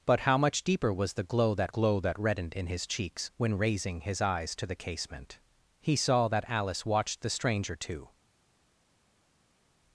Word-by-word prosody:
But 125 -1 +5
how 135 -1 +5
much 145 +1 +3
deeper 180 - +2
was 95 -1 -1
the 105 - -3
glow 115 +3 +3
that 100 -4 -1
glow 110 +1 +2
that 105 - -2
reddened 105 -6 -1
in 95 -2 -5
his 90 -1 -4
cheeks - - -4
when, 115 -4 +1
raising 100 -4 -1
his 100 -1 -4
eyes 90 -5 0
to - - -6
the - - -6
casement, - - -8 0.4
he 150 -3 +2
saw 120 -3 +4
that 105 +2 -1
Alice 100 -6 -1
watched 110 -1 0
the - - -3
stranger 100 -4 0
too! - - -9
105 Hz, 175 wpm, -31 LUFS, 95-115 Hz, 0.4 s, But